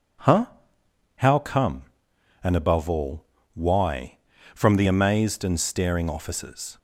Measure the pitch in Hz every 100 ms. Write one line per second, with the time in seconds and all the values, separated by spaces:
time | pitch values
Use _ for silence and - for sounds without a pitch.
0 | _ _ - 180 247 - _ _ _ _
1 | _ _ 131 143 143 135 117 65 - _
2 | _ _ _ _ 92 87 82 82 78 80
3 | 71 76 _ _ _ - 85 98 90 65
4 | 64 _ _ _ - - 110 101 101 95
5 | 98 107 107 - 98 87 - - 90 87
6 | 85 78 - - 69 - - -